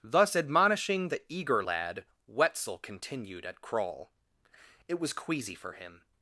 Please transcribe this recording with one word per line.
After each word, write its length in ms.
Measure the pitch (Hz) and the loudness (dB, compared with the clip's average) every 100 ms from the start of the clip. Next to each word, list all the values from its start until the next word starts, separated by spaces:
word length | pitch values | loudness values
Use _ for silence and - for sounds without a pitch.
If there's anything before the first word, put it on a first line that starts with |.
Thus 320 | 113 156 202 | 4 6 6
admonishing 720 | 175 147 156 202 208 - 190 180 | 4 2 6 6 4 0 0 0
the 120 | 151 _ | -4 _
eager 340 | 170 147 113 | -6 2 2
lad, 460 | 92 85 85 90 - _ _ | 2 -2 -2 -6 -12 _ _
Wetzel 500 | 110 160 - - 90 | 2 2 2 -6 -8
continued 680 | - 98 - 135 101 90 87 | -10 -12 -8 -8 -8 -10 -10
at 160 | - | -12
crawl. 480 | - 117 92 69 - _ _ _ _ - - _ - | -2 0 0 -4 -14 _ _ _ _ -20 -20 _ -6
It 120 | 170 | -4
was 140 | 156 | -2
queasy 420 | - - 156 104 87 | -4 -4 -4 -4 -10
for 180 | 92 | -12
him. 280 | - 90 87 _ _ | -12 -16 -18 _ _